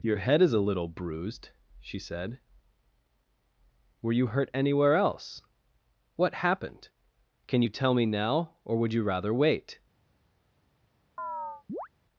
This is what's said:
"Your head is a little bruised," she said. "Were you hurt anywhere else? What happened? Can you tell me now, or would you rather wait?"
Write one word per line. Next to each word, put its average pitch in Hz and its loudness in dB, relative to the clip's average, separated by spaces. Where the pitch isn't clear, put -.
"Your 107 0
head 131 4
is 165 4
a 107 4
little 92 0
bruised," 85 -8
she - -10
said. 92 -8
"Were 113 0
you 123 4
hurt 127 0
anywhere 143 4
else? 165 -2
What 170 0
happened? - -2
Can 123 4
you 117 2
tell 131 0
me 123 4
now, 113 0
or 117 -2
would 113 0
you 113 0
rather 95 0
wait?" 131 0